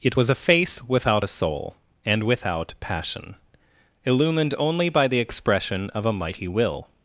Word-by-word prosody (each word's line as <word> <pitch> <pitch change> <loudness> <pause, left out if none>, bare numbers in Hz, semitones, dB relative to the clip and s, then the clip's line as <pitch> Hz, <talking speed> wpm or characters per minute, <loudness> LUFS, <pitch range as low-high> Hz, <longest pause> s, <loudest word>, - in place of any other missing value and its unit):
It 130 0 +1
was 125 -2 +3
a 135 - +5
face 170 +6 +3
without 120 -5 +2
a 100 - -1
soul - - -3 0.3
and 105 +1 +2
without 100 -9 -1
passion, - - -6 0.7
illumined 150 +3 +2
only 170 +3 +1
by 145 -5 +4
the 130 -1 +2
expression 100 -3 -1
of 105 -1 -5
a 115 - +2
mighty 95 -1 -6
will. 110 +7 -2
120 Hz, 160 wpm, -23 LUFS, 105-145 Hz, 0.7 s, a